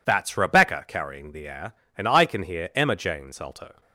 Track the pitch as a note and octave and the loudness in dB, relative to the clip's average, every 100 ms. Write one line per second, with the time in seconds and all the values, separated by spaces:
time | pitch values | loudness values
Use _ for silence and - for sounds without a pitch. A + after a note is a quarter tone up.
0 | - G2+ - - F#2 F#2 F#2 D2 - F2 | 2 0 0 -2 4 6 6 0 -6 -6
1 | C#2+ C#2 D2 D#2 D2 C#2 G2 _ _ - | -6 -8 -14 -14 -12 -10 -12 _ _ -4
2 | G#2 D3+ E3+ A2 F2+ E2+ E2+ - C#3+ G2 | 4 4 4 0 -6 -6 -4 0 0 0
3 | F2+ D2+ C2+ - C2+ - - - _ | -2 -6 -10 -12 -14 -14 -20 -20 _